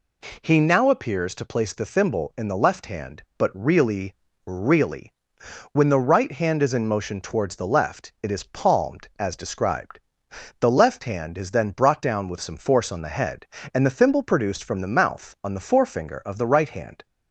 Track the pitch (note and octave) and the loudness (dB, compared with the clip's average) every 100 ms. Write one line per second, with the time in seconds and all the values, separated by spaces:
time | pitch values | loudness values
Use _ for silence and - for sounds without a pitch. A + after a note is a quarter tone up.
0 | _ _ - - - D#3+ D#3 F3+ B3+ - | _ _ -20 -12 2 4 6 4 4 0
1 | - F#2+ F2+ - - A2+ A2 - G#2+ F#3 | -2 -2 -4 -6 -6 -4 -4 -4 -2 0
2 | G3+ F#2+ D2+ - G#2+ F#2+ D#3 F#3 - E2+ | 0 0 -6 -6 -6 0 0 0 -10 -12
3 | C2+ D2 _ _ A2+ F#2+ A#2+ F3 B2 G2 | -12 -16 _ _ -2 0 2 2 2 0
4 | F#2+ _ _ _ - F#2 G#2+ D#3+ G#2 C#2+ | -6 _ _ _ -12 -4 2 2 2 -4
5 | - _ _ _ - - - C#3+ D3 C#3 | -14 _ _ _ -20 -20 -4 2 4 4
6 | B2+ F3+ C4 C3+ E3 D#3 C#3 B2 A2 G#2+ | 4 2 2 -2 0 2 0 0 0 -2
7 | - G2+ - A#2 G2+ - F#2 C#3+ E2+ - | -2 -10 -4 -4 -4 -6 0 0 0 -6
8 | - _ G#2 F#3+ - - G3 B2+ D#2+ - | -20 _ -6 -6 -8 -2 2 2 0 -10
9 | - - G2 - F#2+ - G#2+ C2+ - - | -20 -6 -6 -6 -12 -4 -2 -2 -8 -20
10 | _ _ _ - - _ A#2+ C3 A#3+ - | _ _ _ -20 -20 _ 2 6 4 4
11 | - F#2 D#2+ G2 F#2+ A#2 G#2+ F#2 C3+ D3+ | -8 -6 -8 -8 -2 0 0 2 2 2
12 | C#3 G#2 F#2+ F2 - D#2+ - B2+ - F2+ | -2 -2 -4 -8 -10 -6 2 2 2 -8
13 | D#2 G#2+ G2+ C2 - - C#3 C3 C3+ - | -6 -4 -4 -6 -18 -18 -6 0 0 4
14 | C4 C#4 - E3 G2+ G2+ - G2 F#2 C#3 | 2 2 0 0 0 -4 -6 -6 0 0
15 | F3 C2+ - _ G2+ G2 - B3+ C4 - | 0 -2 -18 _ -8 -8 0 2 2 -4
16 | D#2 C#2 G#2 G2 A#2 D3 D3+ F#2 A#1+ - | -8 -10 -10 -4 2 2 2 -8 -14 -18
17 | - _ _ | -20 _ _